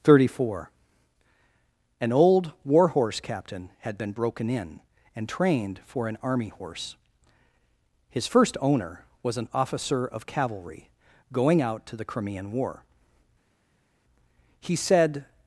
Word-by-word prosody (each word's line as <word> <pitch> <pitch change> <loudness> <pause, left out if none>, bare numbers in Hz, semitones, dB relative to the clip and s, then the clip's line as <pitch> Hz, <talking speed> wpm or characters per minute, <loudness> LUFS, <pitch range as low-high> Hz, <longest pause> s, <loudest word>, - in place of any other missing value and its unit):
Thirty 135 -3 +8
four 100 -7 -6 1.3
An 120 -1 -1
Old 170 +3 +6
War 160 +6 +7
Horse 110 - 0
Captain 90 -3 -10
had 110 -3 -8
been 105 -3 -5
broken 115 +1 -3
in 100 - -5 0.4
and 110 0 -7
trained 120 - 0
for 120 -4 -4
an 110 0 -6
army 130 -4 -1
horse; - - -10 1.1
his - - -3
first 245 -2 +5
owner 120 - 0 0.2
was 120 0 -2
an 120 0 -5
officer 130 0 -1
of 110 -2 -11
cavalry 110 - -5 0.4
going 150 +7 +4
out 110 -5 -3
to 115 - -12
the 110 - -9
Crimean 100 -3 -7
war. 130 +1 -4 1.8
He 175 - -2
said 160 -4 +4
120 Hz, 130 wpm, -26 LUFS, 110-145 Hz, 1.8 s, Thirty